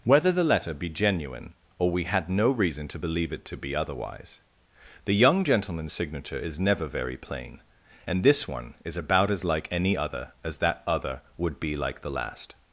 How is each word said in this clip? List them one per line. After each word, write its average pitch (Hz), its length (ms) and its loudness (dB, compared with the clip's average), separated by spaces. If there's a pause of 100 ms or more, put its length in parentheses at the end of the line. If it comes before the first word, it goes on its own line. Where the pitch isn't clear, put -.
"Whether 156 280 6
the 175 120 2
letter 104 300 2
be 78 160 -4
genuine 80 640 -2 (240)
or 87 140 2
we 87 140 0
had 87 240 -2
no 101 200 2
reason 82 380 0
to 76 120 -8
believe 82 360 -2
it 76 140 -10
to - 100 -8
be 71 180 -6
otherwise. 64 640 -6 (640)
The 101 80 2
young 139 300 6
gentleman's 92 500 0
signature 73 480 -4
is 73 220 -4
never 95 260 2
very 65 300 -4
plain, 64 440 -10 (460)
and 92 160 0
this 139 260 6
one 60 260 -8 (100)
is 85 120 -4
about 92 340 2
as 92 140 -2
like 80 260 0
any 90 260 2
other 71 360 -4 (100)
as 80 160 -4
that 85 280 0
other 73 360 -2 (160)
would 82 220 -2
be 76 160 -2
like 67 240 -4
the 73 100 -8
last." 62 440 -8 (180)